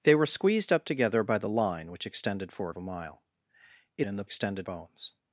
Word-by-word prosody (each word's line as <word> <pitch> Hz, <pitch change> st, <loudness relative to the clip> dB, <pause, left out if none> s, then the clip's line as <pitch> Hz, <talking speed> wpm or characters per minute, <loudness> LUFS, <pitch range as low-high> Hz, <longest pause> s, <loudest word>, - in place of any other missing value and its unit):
They 150 Hz, -, +9 dB
were 155 Hz, 0 st, +5 dB
squeezed 195 Hz, +6 st, +3 dB
up 165 Hz, -, +3 dB
together 115 Hz, -6 st, +2 dB
by 105 Hz, +1 st, +2 dB
the -, -, -4 dB
line, 90 Hz, -7 st, -1 dB
which 90 Hz, -, -6 dB
extended 95 Hz, -3 st, -1 dB
for -, -, -6 dB
of 85 Hz, -, -9 dB
a 90 Hz, -, -12 dB
mile. 85 Hz, -4 st, -10 dB, 0.7 s
It -, -, 0 dB
in 100 Hz, 0 st, -5 dB
the 100 Hz, -, -6 dB
extended 100 Hz, -1 st, -1 dB
bones. 85 Hz, -3 st, -7 dB
100 Hz, 215 wpm, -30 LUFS, 90-120 Hz, 0.7 s, They